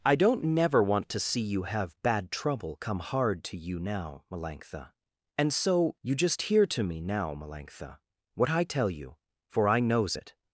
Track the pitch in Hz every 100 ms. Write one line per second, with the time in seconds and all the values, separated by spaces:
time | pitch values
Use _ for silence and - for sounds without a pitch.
0 | 135 143 196 262 160 160 165 135 101 101
1 | - 104 - 123 107 98 90 107 90 _
2 | 123 110 92 - 151 131 82 73 - 95
3 | 80 135 120 90 - 87 85 87 92 104
4 | 82 69 _ 90 82 73 - 76 67 _
5 | _ _ _ - 147 - 196 180 170 -
6 | 117 135 170 - - 214 196 - 95 80
7 | 87 104 82 73 76 76 71 - 69 67
8 | _ _ _ - 123 160 175 147 107 78
9 | 65 - _ _ _ 117 104 117 120 117
10 | 95 - - _ _